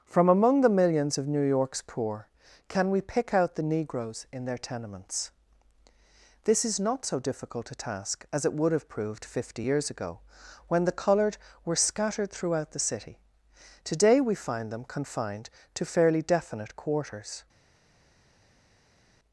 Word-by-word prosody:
From 175 -1 +5
among 230 +10 +7
the 250 - +8
millions 165 -8 +3
of 140 -1 -3
New 145 -1 +1
York's 135 -1 +1
poor, 110 -3 -6 0.4
can 190 0 +1
we 195 0 +2
pick 240 +4 -3
out 175 -3 +3
the 160 - -3
Negroes 145 -8 -3
in 130 -2 -9
their 125 -1 -4
tenements? 115 -7 -6 1.1
This 220 +2 +4
is 215 -4 0
not 230 +7 -1
so 150 -6 -1
difficult 125 -3 -7
a - - -11
task 100 +2 -6
as 150 - -1
it - - +2
would 155 +2 +2
have 155 -4 -1
proved 105 0 -7
fifty 120 -2 -7
years 145 +5 0
ago 85 -5 -9 0.5
when 170 +1 +2
the 180 - 0
colored 210 +1 +3 0.3
were 170 -1 -1
scattered 210 +3 +2
throughout 160 -4 -2
the 150 - -11
city; - - -2 0.6
today 215 - +6
we 225 -7 +1
find 115 -9 -6
them 115 +2 -8
confined 115 -7 -7 0.2
to 180 - -3
fairly 165 -1 +4
definite 150 -10 -2
quarters. 145 -9 -5
155 Hz, 150 wpm, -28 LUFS, 125-185 Hz, 1.1 s, the